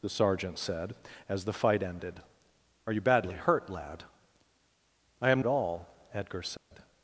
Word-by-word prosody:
the 100 Hz, -, -4 dB
sergeant 95 Hz, -5 st, +1 dB
said -, -, -4 dB, 0.3 s
as 95 Hz, -1 st, -3 dB
the 110 Hz, -, -1 dB
fight 105 Hz, -1 st, +3 dB
ended. 90 Hz, -1 st, -8 dB, 0.6 s
"Are 110 Hz, -, -2 dB
you 105 Hz, -, 0 dB
badly 115 Hz, -8 st, +5 dB
hurt, 95 Hz, -, +2 dB
lad?" -, -, -10 dB, 1.2 s
"I 125 Hz, -, +5 dB
am 130 Hz, 0 st, +7 dB
at 130 Hz, -, +1 dB
all," 85 Hz, -11 st, +1 dB, 0.3 s
Edgar 100 Hz, -3 st, -6 dB
said. 90 Hz, 0 st, -9 dB
95 Hz, 155 wpm, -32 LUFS, 90-110 Hz, 1.2 s, am